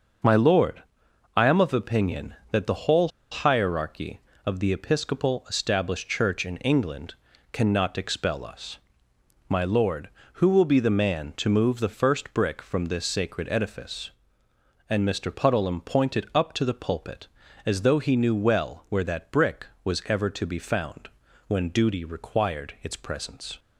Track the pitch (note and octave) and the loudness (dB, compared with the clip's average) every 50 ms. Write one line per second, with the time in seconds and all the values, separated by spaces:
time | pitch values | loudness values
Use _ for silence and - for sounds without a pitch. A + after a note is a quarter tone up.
0 | _ _ _ _ - A#2 A2 A2 A#2 D3+ F3+ F3 A2 D#2 - - - _ _ _ | _ _ _ _ 4 6 6 6 6 6 6 4 2 0 -4 -14 -20 _ _ _
1 | _ _ _ _ _ _ _ G#2+ A2+ C3 D#3+ F#3+ F#3+ D3 - A#2+ A2 - A2+ A2 | _ _ _ _ _ _ _ 2 4 4 4 4 2 2 0 -2 -2 0 0 0
2 | G2+ F2+ D2+ D2 C#2+ D2 - - _ - - G#2+ G2 - F#2 - - - D3+ E3+ | 2 0 -2 -6 -10 -12 -16 -18 _ -2 -2 -2 0 -2 -4 -2 0 2 2 2
3 | F3+ D#3+ _ _ _ _ - - - D3+ C3+ A#2+ G2+ F#2 E2+ D#2+ D#2 D#2 _ - | 2 0 _ _ _ _ -14 0 0 2 2 2 2 0 0 -2 -4 -6 _ -10
4 | D#2+ D#2 D2+ - _ _ _ _ _ G#2+ G2 F#2 G2+ G2 F#2 F2 - - D#3 D3 | -10 -10 -10 -14 _ _ _ _ _ -4 -2 0 0 0 0 -2 0 -2 -2 -2
5 | - - C#3 - - C3+ B2+ B2 _ - - - - - G#2 F#2+ F#2 E2+ F#2 - | 0 -6 -4 -2 0 -2 -2 -2 _ -8 -8 -6 -2 0 0 0 0 -2 -4 -6
6 | - - - - A#2 G2+ F2 - - F2+ F2 - - B2+ D3 C#3+ G#2 D#2+ C#2+ C2+ | -6 -8 -2 0 0 0 0 -2 -6 -8 -8 -4 0 2 2 2 2 -2 -8 -10
7 | D#2 - - _ _ _ _ _ _ _ - - A#2 G#2 G2+ G2+ F#2 F2 - F#2+ | -12 -16 -18 _ _ _ _ _ _ _ -2 0 2 2 4 2 2 0 -2 -6
8 | F#2 - - - - F#2 D2+ C#2 B1 A1+ - - - - - - _ _ _ _ | -6 -6 -6 -2 -2 -2 -2 -4 -10 -14 -16 -16 -16 -16 -16 -18 _ _ _ _
9 | _ _ _ _ _ _ _ _ _ _ F#2+ F2+ F2+ F2+ G#2 A#2+ A2+ G2 E2 D2+ | _ _ _ _ _ _ _ _ _ _ 0 0 0 2 2 2 2 2 -2 -6
10 | D2+ - _ - - - _ - F3 F#3 F#3+ F#3+ F#3 D3 C#3+ C3 A2+ A2+ G#2 G2+ | -10 -16 _ -20 -20 -20 _ 2 2 4 6 4 6 6 4 4 4 4 2 4
11 | G#2 G2+ F2 D#2 D2 D2 - - - G#2+ G#2 G#2+ A2+ B2 B2 A#2+ A2+ G2 - - | 2 2 0 -2 -6 -10 -10 -2 0 2 4 4 4 2 0 0 -4 -4 -2 0
12 | - C3 C#3+ - - - _ A2+ G2+ D#2+ D2 - - - - F#2 F2 E2+ F2 E2+ | 0 0 0 0 -4 -6 _ 0 0 0 -2 -8 -10 -4 -4 -2 -2 -2 -4 -4
13 | - - - G2+ F2+ - - - E2 - - A2+ G#2+ - - - - - - - | -4 -4 -4 -4 -4 -4 -6 -8 -6 -4 -2 -2 -2 -4 -8 -16 -14 -14 -12 -12
14 | - - _ _ _ _ _ _ _ _ _ _ _ _ _ _ _ _ A2 G#2 | -14 -16 _ _ _ _ _ _ _ _ _ _ _ _ _ _ _ _ 0 0
15 | G2+ G2+ F#2+ - - F#2 - - - C3+ B2+ A2 G2 F#2 F2+ E2+ - - - C#3 | 2 0 0 -2 -6 -8 -4 2 2 2 4 4 0 0 -2 -4 -6 0 0 2
16 | C3+ C3 - A2+ - - - D3+ D#3+ - - - C#3 B2 A#2+ - - - F#2 - | 2 2 -2 -4 -4 0 -2 -2 -2 -2 -4 -4 -2 -2 -4 -4 -4 -4 -4 -4
17 | - - - - - _ _ _ _ - - - - A2+ G2+ F#2+ G2 B2+ D3 D3+ | -6 -14 -16 -16 -18 _ _ _ _ -20 -20 -8 -4 -4 -4 2 2 2 2 2
18 | - D3 C3 A#2+ A#2 A#2 A2 G#2 G2+ A#2 A2+ F#2+ D#2 B1+ B1 - _ _ G#2 G2 | 2 2 2 2 2 2 2 2 2 2 2 2 0 -4 -10 -16 _ _ -2 -2
19 | F2+ F2 E2+ D#2+ - _ - C#3+ D#3 A2+ - - - - _ _ _ F#2+ F2+ - | -2 -2 -4 -6 -8 _ 0 2 2 2 -2 -8 -20 -20 _ _ _ -4 -4 -4
20 | - - A2 G2 G#2 G2 - - G2+ E2+ F2 E2 - - - G2 E2 C#2 - - | -2 -2 -2 0 0 -4 -4 -4 -6 -6 -6 -8 -4 -4 -4 -4 -4 -6 -12 -16
21 | - - _ _ _ _ _ _ _ _ G#2 F#2+ F2+ E2+ E2 A2+ A2+ A2 G2 F2 | -20 -20 _ _ _ _ _ _ _ _ -2 0 0 0 2 2 2 2 0 -2
22 | E2 D#2+ D#2+ - - - - A2+ G#2+ F#2+ D#2+ D2 C#2+ - - _ - - - - | -8 -10 -12 -14 -14 -4 0 0 0 0 -2 -6 -10 -14 -18 _ -12 -12 -12 -12
23 | - - D#2 C#2 - - - - - - - - _ _ _ | -8 -10 -8 -8 -8 -14 -14 -16 -16 -16 -16 -18 _ _ _